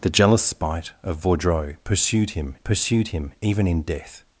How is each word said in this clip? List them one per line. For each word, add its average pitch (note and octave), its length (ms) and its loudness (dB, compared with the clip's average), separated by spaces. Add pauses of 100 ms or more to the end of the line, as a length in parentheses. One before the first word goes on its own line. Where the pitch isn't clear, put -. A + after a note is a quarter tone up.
The G2+ 80 0
jealous G#2 320 6
spite D#2+ 520 -6 (100)
of F2+ 140 -6
Vaudreuil D#2+ 680 0
pursued G#2+ 480 0
him C#2+ 320 -8
pursued A2 460 0
him D2 320 -6
even G#2 260 0
in E2+ 140 2
death. - 460 -10 (140)